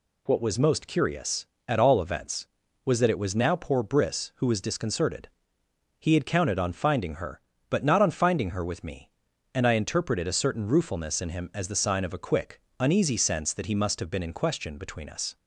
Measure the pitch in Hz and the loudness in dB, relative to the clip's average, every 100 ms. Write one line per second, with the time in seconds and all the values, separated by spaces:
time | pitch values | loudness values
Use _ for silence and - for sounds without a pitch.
0 | _ _ - 127 113 95 151 135 - 175 | _ _ -2 0 0 2 2 2 -2 0
1 | 110 71 - - - _ - 110 127 117 | 0 -2 -6 -8 -8 _ -4 4 6 6
2 | 85 78 - - - _ _ _ - 120 | 2 -6 -6 -10 -10 _ _ _ -2 4
3 | 120 90 98 104 123 175 - 131 110 143 | 4 2 0 2 2 0 0 0 2 2
4 | 92 - - _ 127 107 110 - 113 - | 2 -2 -10 _ 0 0 -2 -6 -6 -2
5 | 147 76 - _ _ _ _ _ _ _ | -2 -2 -16 _ _ _ _ _ _ _
6 | 156 156 - 170 151 92 87 87 151 139 | 2 2 4 2 2 2 -2 0 0 0
7 | 87 78 82 67 _ _ _ 123 131 180 | -2 -6 -10 -10 _ _ _ 0 2 4
8 | 196 - 180 175 95 95 87 87 82 67 | 4 4 2 2 -2 -4 -4 -6 -8 -12
9 | - _ _ _ _ 131 123 113 104 175 | -18 _ _ _ _ 2 4 4 2 -2
10 | 170 104 85 - 139 113 104 156 165 87 | 0 -2 0 0 -2 -2 2 2 2 -6
11 | 78 - 87 85 90 - 92 101 104 95 | -4 -4 -4 -6 -6 -8 -4 -2 0 0
12 | 90 92 - 156 - - _ _ 131 196 | -2 -6 -2 -2 -2 -18 _ _ 2 4
13 | 160 110 - 82 78 - 92 104 104 - | 2 0 0 0 -2 -6 -2 0 0 -2
14 | 85 98 82 - 165 - 82 76 - - | -4 -4 -4 -4 -4 -4 -8 -10 -12 -10
15 | 76 - - - | -12 -8 -10 -10